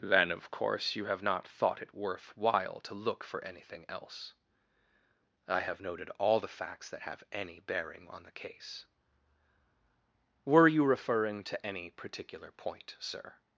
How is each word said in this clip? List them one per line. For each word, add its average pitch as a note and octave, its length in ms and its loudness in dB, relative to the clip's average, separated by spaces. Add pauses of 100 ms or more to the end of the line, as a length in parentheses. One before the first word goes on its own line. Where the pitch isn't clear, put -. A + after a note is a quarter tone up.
"Then, F#2+ 300 6
of F2+ 180 -6
course, - 460 -2
you G#2 100 -4
have G2 160 -2
not G2+ 260 0
thought - 340 0
it - 120 -14
worth G2 420 -6
while G#2 460 2
to - 140 -10
look G#2 280 -2
for - 220 -6
anything E2+ 420 -12
else?" - 460 -12 (1120)
"I F#2 120 2
have F#2 240 -6
noted F2 300 -8
all G#2+ 280 4
the G2+ 80 -2
facts - 420 -10
that - 120 -10
have - 320 -10
any F2 260 -8
bearing E2+ 480 -6
on F2 160 -16
the F2 80 -20
case. - 540 -14 (1600)
Were D#3+ 240 10
you D#3 160 6
referring A2 580 2
to - 240 -6
any F2 240 -8
particular - 600 -12
point, - 480 -12
sir?" - 380 -12 (200)